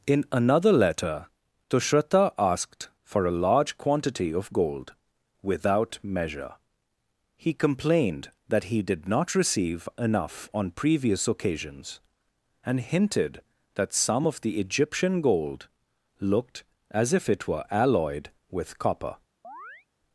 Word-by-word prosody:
In 140 Hz, 0 st, +3 dB
another 140 Hz, -, +5 dB
letter -, -, +2 dB, 0.4 s
Tushratta 150 Hz, +9 st, +4 dB
asked -, -, -1 dB
for 100 Hz, -4 st, 0 dB
a 85 Hz, 0 st, -1 dB
large 90 Hz, +12 st, +3 dB
quantity 140 Hz, -, -1 dB
of -, -, -4 dB
gold 70 Hz, -3 st, -2 dB, 0.5 s
"without 105 Hz, +3 st, 0 dB
measure". 85 Hz, -8 st, -5 dB, 0.8 s
He 165 Hz, -, -2 dB
complained 140 Hz, -, +1 dB, 0.2 s
that -, -, +1 dB
he 115 Hz, -3 st, -1 dB
did 95 Hz, -4 st, -4 dB
not 155 Hz, -, 0 dB
receive 85 Hz, -, +1 dB
enough 110 Hz, -5 st, -2 dB
on 100 Hz, -4 st, -2 dB
previous 125 Hz, -, +1 dB
occasions, 70 Hz, -3 st, -4 dB, 0.6 s
and 125 Hz, +1 st, 0 dB
hinted 170 Hz, -, 0 dB, 0.3 s
that -, -, -2 dB
some 165 Hz, -, +3 dB
of 155 Hz, -6 st, -1 dB
the 110 Hz, -2 st, -3 dB
Egyptian 145 Hz, -, +1 dB
gold 75 Hz, -, 0 dB, 0.5 s
looked 100 Hz, +1 st, -2 dB, 0.3 s
as 110 Hz, +3 st, +1 dB
if 190 Hz, -, +2 dB
it -, -, 0 dB
were -, -, -3 dB
alloyed -, -, +1 dB, 0.2 s
with -, -, -7 dB
copper. -, -, -3 dB
115 Hz, 120 wpm, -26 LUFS, 90-150 Hz, 0.8 s, another